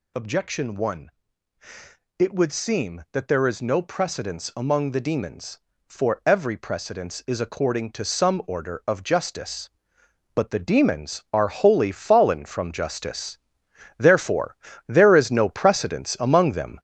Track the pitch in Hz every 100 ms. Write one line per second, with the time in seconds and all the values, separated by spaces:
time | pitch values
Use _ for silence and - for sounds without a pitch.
0 | _ 127 110 160 185 - 127 98 110 85
1 | 71 _ _ _ _ _ - - - _
2 | _ _ 185 190 165 - - 214 98 85
3 | - 135 - 139 131 113 120 156 175 -
4 | 180 - 101 82 - - 131 147 143 131
5 | 127 156 87 58 - - _ _ _ -
6 | 123 110 - 196 131 107 - 92 - 87
7 | 90 - - 117 113 - 135 117 113 -
8 | 104 - 180 185 - 90 82 85 - 101
9 | 95 170 - - - - - _ _ _
10 | _ _ _ - 110 104 87 240 254 78
11 | 76 - _ 107 104 - 202 208 101 -
12 | - 226 156 80 73 - 87 85 85 -
13 | 78 - - - _ _ _ _ - _
14 | 135 185 - 85 - _ - - - 120
15 | 208 170 135 117 104 - 190 196 92 71
16 | 67 - 123 165 175 87 62 58